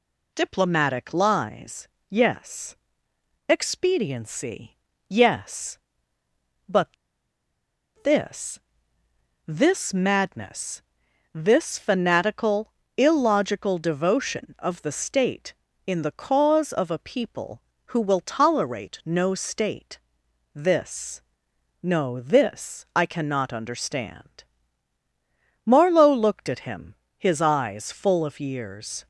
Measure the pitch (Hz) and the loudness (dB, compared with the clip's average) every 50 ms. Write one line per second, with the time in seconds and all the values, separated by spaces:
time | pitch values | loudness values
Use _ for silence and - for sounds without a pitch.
0 | _ _ _ _ _ _ _ - 339 - - 190 190 180 170 160 147 139 127 123 | _ _ _ _ _ _ _ -4 -4 -2 0 0 0 2 2 2 2 2 0 -4
1 | _ - - 170 196 214 208 170 117 107 117 - - - - - - _ _ _ | _ -4 -2 0 2 2 2 0 -2 -6 -10 -14 -16 -16 -16 -18 -18 _ _ _
2 | _ _ 190 214 247 196 113 - - - - - - - - _ _ _ _ _ | _ _ 0 2 2 2 2 -4 -12 -18 -16 -14 -14 -16 -18 _ _ _ _ _
3 | _ _ _ _ _ _ _ _ _ - 320 - - - - _ - 370 381 339 | _ _ _ _ _ _ _ _ _ 0 0 0 2 -8 -6 _ -2 0 0 0
4 | 214 139 135 120 113 - - - - 120 107 - 120 - _ _ _ _ _ _ | -2 -4 -4 -8 -10 -10 -12 -10 -8 -10 -10 -10 -14 -20 _ _ _ _ _ _
5 | _ _ 190 226 240 226 151 107 - - - - - - - _ _ _ _ _ | _ _ 4 4 6 6 4 0 -8 -12 -14 -12 -12 -14 -16 _ _ _ _ _
6 | _ _ _ _ _ _ _ _ _ _ _ _ _ - 180 202 160 _ _ _ | _ _ _ _ _ _ _ _ _ _ _ _ _ 0 0 0 0 _ _ _
7 | _ _ _ _ _ _ _ _ _ _ _ _ _ _ _ _ _ _ _ _ | _ _ _ _ _ _ _ _ _ _ _ _ _ _ _ _ _ _ _ _
8 | _ 285 302 - - - - - - - - - _ _ _ _ _ _ _ _ | _ 2 2 2 2 -4 -12 -14 -12 -14 -14 -16 _ _ _ _ _ _ _ _
9 | _ _ _ _ _ _ _ _ _ - 156 156 262 349 381 - - - - 185 | _ _ _ _ _ _ _ _ _ -10 0 4 4 4 4 2 -4 -4 -2 0
10 | 185 196 202 196 196 185 _ - 101 - - - - - - - _ _ _ _ | 0 2 2 2 0 -2 _ -14 -14 -12 -12 -12 -12 -12 -12 -16 _ _ _ _
11 | _ _ _ _ _ _ _ 160 156 196 233 320 - - - - - - 190 185 | _ _ _ _ _ _ _ -4 2 4 4 4 2 -2 -12 -6 -2 0 0 2
12 | 180 180 175 175 180 214 - - - 214 202 208 220 _ _ _ _ _ _ - | 2 4 2 4 2 0 -4 -2 -2 0 0 -2 -4 _ _ _ _ _ _ 4
13 | 254 302 330 294 247 226 208 202 202 - 208 - - 202 185 170 156 170 156 135 | 4 4 4 4 4 4 2 2 2 0 -4 -4 -2 -4 -2 0 -2 -2 -2 0
14 | 160 175 214 277 - - - - - - - - - 175 180 - - 151 - - | 0 2 2 0 -2 -4 -8 -8 -10 -14 -18 -6 -6 -6 -6 -4 -8 -8 -6 -6
15 | - - - 269 262 190 - - _ - - _ _ _ _ _ _ - 185 165 | -10 -2 0 0 0 0 -4 -8 _ -20 -20 _ _ _ _ _ _ -4 -4 -2
16 | 151 151 _ - - - 269 277 294 302 311 311 302 - - - 185 160 170 156 | -2 -4 _ -8 -4 0 2 2 4 4 4 2 0 -2 -4 -4 -4 -4 -4 -8
17 | _ - - 254 233 - _ 127 98 - 113 - _ _ _ _ _ _ - 240 | _ -10 -8 -8 -8 -8 _ -12 -10 -10 -12 -18 _ _ _ _ _ _ -2 -2
18 | 214 190 196 180 _ - - - 285 330 330 262 170 123 120 101 104 90 - - | 2 2 0 0 _ -6 0 2 4 4 4 2 -2 -2 -4 -10 -10 -12 -16 -14
19 | _ 156 170 175 180 190 190 180 - - - - 220 196 123 - _ _ - _ | _ -2 0 0 0 0 -2 -4 -6 -10 -4 -4 -4 -4 -4 -8 _ _ -20 _
20 | _ _ _ _ _ _ _ _ _ _ _ 147 147 185 175 131 - - - - | _ _ _ _ _ _ _ _ _ _ _ -2 2 2 2 2 0 -6 -12 -12
21 | - - - - _ _ _ _ _ _ _ _ _ _ _ _ - 175 180 160 | -12 -14 -14 -18 _ _ _ _ _ _ _ _ _ _ _ _ -4 -2 0 0
22 | 143 127 123 127 120 135 202 277 277 - - - - - - - - _ _ - | 0 -2 -6 -8 -2 4 6 6 6 4 -2 -10 -16 -16 -16 -18 -20 _ _ 0
23 | 175 - - 170 156 147 147 139 131 - 127 113 110 117 120 - - - - 135 | 0 0 -2 -4 -4 -2 0 -2 -2 -2 -4 -8 -6 -8 -8 -8 -8 -6 -6 -6
24 | 113 87 - - - _ _ - _ _ _ _ _ _ _ _ _ _ _ _ | -6 -8 -12 -18 -20 _ _ -20 _ _ _ _ _ _ _ _ _ _ _ _
25 | _ _ _ _ _ _ _ _ _ _ _ _ _ 214 247 285 339 370 339 330 | _ _ _ _ _ _ _ _ _ _ _ _ _ 4 6 6 6 6 8 8
26 | 302 294 285 240 214 214 202 - _ - 127 - - 127 107 85 82 80 - _ | 8 8 6 4 2 0 0 0 _ -6 -6 -6 -6 -10 -10 -10 -12 -18 -20 _
27 | _ _ _ _ - 190 165 139 165 156 151 143 127 107 98 107 - - - - | _ _ _ _ 0 0 2 4 2 2 2 2 0 -4 -8 -10 -12 -14 -14 -2
28 | - 202 185 170 160 147 - - 147 135 131 127 113 98 95 104 110 - - - | 0 2 2 2 0 -4 -6 -8 -8 -8 -8 -8 -10 -12 -14 -16 -14 -14 -14 -14
29 | - | -14